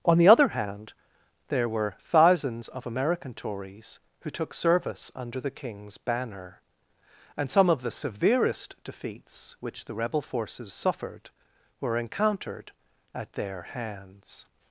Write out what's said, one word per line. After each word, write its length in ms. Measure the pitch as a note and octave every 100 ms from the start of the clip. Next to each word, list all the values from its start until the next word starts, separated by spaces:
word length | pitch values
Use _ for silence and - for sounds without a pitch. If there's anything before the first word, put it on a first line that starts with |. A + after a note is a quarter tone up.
On 140 | - E3
the 100 | E3+
other 220 | A#3 C#4
hand 440 | B2+ G#2 G2+ A2 - _ _ _ _ _
there 200 | C3+ A#2+
were 260 | A2 G#2 - -
thousands 560 | D#3+ E3 F3+ C3+ A#2 -
of 180 | C3 B2
American 460 | A#2 C#3+ E3+ C3+
Tories 680 | A2+ A#2 G2 F#2+ G2+ - - _ _
who 80 | D#3
took 240 | - D#3+
service 580 | - E3+ F3 - - -
under 240 | - A#2+ B2+
the 120 | C#3
king's 460 | - B2 G2+ G#2 -
banner; 640 | - A#2+ B2 G2 F2+ - _ _ _ _ _ - - -
and 140 | C#3
some 180 | G3+ F#3
of 120 | C#3+
the 100 | B2
severest 840 | - B2+ G#2 F3 B3+ E3+ A2 - -
defeats 720 | - - A#2+ G#2 - - - -
which 260 | A#2+ -
the 80 | -
rebel 280 | G#2+ A#2 D3+
forces 520 | - B2 G#2+ - G#2+
suffered 560 | - F#3 E3+ F#2+ G2 - _ _ _ _ _
were 180 | C3 A#2
encountered 760 | A#2 - G#3+ G3+ - G2 - _ _ _ _
at 200 | C3 A2+
their 300 | - G2+ F#2+ -
hands. 760 | B2+ A2+ G2 F#2+ G2 - - - _ _